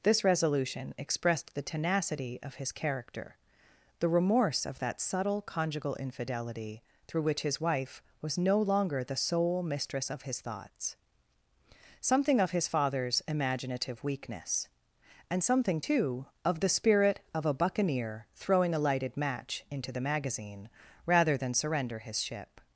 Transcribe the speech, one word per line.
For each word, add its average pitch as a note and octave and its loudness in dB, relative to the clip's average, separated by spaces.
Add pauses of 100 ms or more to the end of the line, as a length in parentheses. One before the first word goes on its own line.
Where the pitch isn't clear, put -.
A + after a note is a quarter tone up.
This G#3+ 4
resolution C#3+ 2
expressed - 0
the D3 -4
tenacity D3+ -2
of C3+ -12
his - -6
character, - -6 (640)
the E3+ 2
remorse F#3 4
of C3+ -8
that B2 -2
subtle G3+ -2
conjugal D3+ -4
infidelity A#2 -6 (260)
through E3 -2
which D3+ 0
his C#3+ -2
wife D3 -2 (180)
was D#3 -4
no F#3+ 4
longer G3 2
the C3+ -4
sole E3+ 2
mistress C#3+ -4
of D3 -8
his C3 -6
thoughts, - -8 (1040)
something C4+ 4
of F#3 4
his F3 0
father's C3+ 0
imaginative C3 -2
weakness, C3+ -4 (600)
and F3+ 0
something, A#3+ 2
too, C#3+ 0 (180)
of E3 2
the F#3+ 2
spirit G3+ 4 (120)
of D#3 0
a C#3+ 2
buccaneer C3 0
throwing F3+ 4
a D#3 2
lighted C3+ 0
match C#3+ -4
into C3+ -6
the B2 -4
magazine A#2 -4 (380)
rather D#3+ 4
than B2 -2
surrender C3 -2
his - -6
ship. - -10 (140)